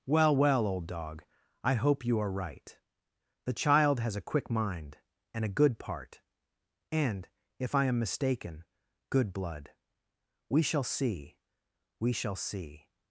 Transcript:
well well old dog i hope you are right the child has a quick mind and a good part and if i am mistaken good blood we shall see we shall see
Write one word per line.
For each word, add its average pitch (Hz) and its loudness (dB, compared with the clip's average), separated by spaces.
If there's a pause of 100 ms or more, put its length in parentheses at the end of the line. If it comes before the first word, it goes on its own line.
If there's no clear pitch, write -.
well 156 4
well 135 4
old 92 -2
dog 80 -6 (400)
i 127 2
hope 139 0
you 117 2
are 104 -2
right 90 -8 (680)
the 127 -2
child 147 4
has 117 -2
a 104 -4
quick - -4
mind 92 -2 (360)
and 113 -4
a 107 -2
good 127 2
part 73 -10 (720)
and 123 -2 (320)
if 123 -2
i 139 2
am 123 2
mistaken 113 -4 (440)
good 117 2
blood 82 -6 (760)
we 143 4
shall 147 0
see 92 -4 (640)
we 123 0
shall 107 -4
see 78 -10 (200)